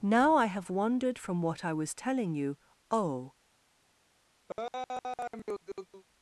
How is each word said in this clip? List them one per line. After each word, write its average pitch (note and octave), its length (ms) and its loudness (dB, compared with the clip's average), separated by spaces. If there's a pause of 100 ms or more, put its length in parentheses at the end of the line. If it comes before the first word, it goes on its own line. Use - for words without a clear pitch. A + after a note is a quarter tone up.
Now A#3+ 320 6
I B3 120 6
have F#3 240 -4
wandered B3 480 0
from F3 240 -2
what E3 240 -2
I D#3+ 80 0
was D#3 200 -2
telling B3 400 -2
you C#3+ 240 -2 (320)
oh! C#3+ 440 -2 (3000)